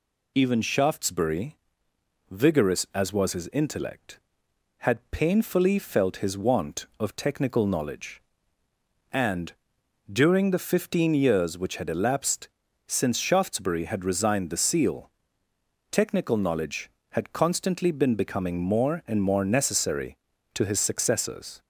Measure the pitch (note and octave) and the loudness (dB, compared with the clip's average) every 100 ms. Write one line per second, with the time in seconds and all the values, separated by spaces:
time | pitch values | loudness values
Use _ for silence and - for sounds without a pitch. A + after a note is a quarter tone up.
0 | _ _ _ C3+ C3 A#2 G#2 - C#3+ - | _ _ _ 0 2 2 0 2 2 0
1 | - F2+ D#2+ D#2+ C3+ _ _ _ _ _ | -4 -2 0 -2 -4 _ _ _ _ _
2 | _ _ _ F#2+ C#3+ D3 G2 F2 - G2 | _ _ _ 2 4 4 2 2 -2 -2
3 | F#2+ G2+ F#2 F#2 E2+ C#3 D3+ F#2 B1+ - | -2 0 0 -2 -4 -2 -2 -4 -8 -10
4 | - - _ _ _ _ _ _ - A#2 | -20 -20 _ _ _ _ _ _ 0 0
5 | _ - D#3 G#3 A3+ F3+ F#3 G3 - A2+ | _ -2 2 2 2 2 2 2 0 0
6 | F#2+ - G2+ G2 G#2 B2 D2 - - _ | 0 -2 -6 -2 0 0 -2 -10 -14 _
7 | G#2+ - C#3+ - C3+ B2 G2+ F2 D2 B1+ | -6 -4 -6 -2 -2 0 0 0 -4 -10
8 | - - _ _ _ _ _ _ _ _ | -14 -18 _ _ _ _ _ _ _ _
9 | _ B2+ A#2+ F2+ E2+ - _ _ _ _ | _ -2 0 -2 -6 -12 _ _ _ _
10 | - G#2 D#3 F#3+ G3 F3+ - F3+ - F3 | -6 2 4 4 2 0 0 -2 0 0
11 | E3 D3+ C3+ G2 E2+ F2 F#2 - E2 E2 | 2 4 4 4 0 -4 -8 -6 -6 -2
12 | A2 C#3 - - - _ _ _ - - | 0 0 -2 -6 -10 _ _ _ -8 -2
13 | B2+ A#2 - F#3 F#3 - F#2+ E2+ E2 G2+ | 0 0 2 2 2 -4 -2 -2 -2 -4
14 | F2+ F2+ A2 G#2 F2 E2+ - E3+ A2 C2 | -2 0 2 0 -2 -2 0 2 2 -2
15 | - _ _ _ _ _ _ _ _ - | -12 _ _ _ _ _ _ _ _ 0
16 | G#3+ F#3+ - A2+ F#2 D#2+ D2+ - - _ | 0 -2 0 0 2 -2 -4 -8 -12 _
17 | _ - - - E3 F3 G3 F3+ F3+ C#3+ | _ -6 -4 0 0 0 -4 0 -2 2
18 | C#3 G#2+ G2 G2+ F2+ F2 F2+ G#2+ C3 E3 | 0 2 -2 -2 -2 -2 0 2 0 -2
19 | - G#2+ F#2+ G2 G2 B2+ - G2+ - D2 | -2 0 2 2 2 0 0 -2 -2 -2
20 | B1+ - _ _ _ - G2+ G2+ - - | -6 -12 _ _ _ -4 0 0 -2 0
21 | - A2 - - - - | 0 0 -2 -10 -14 -18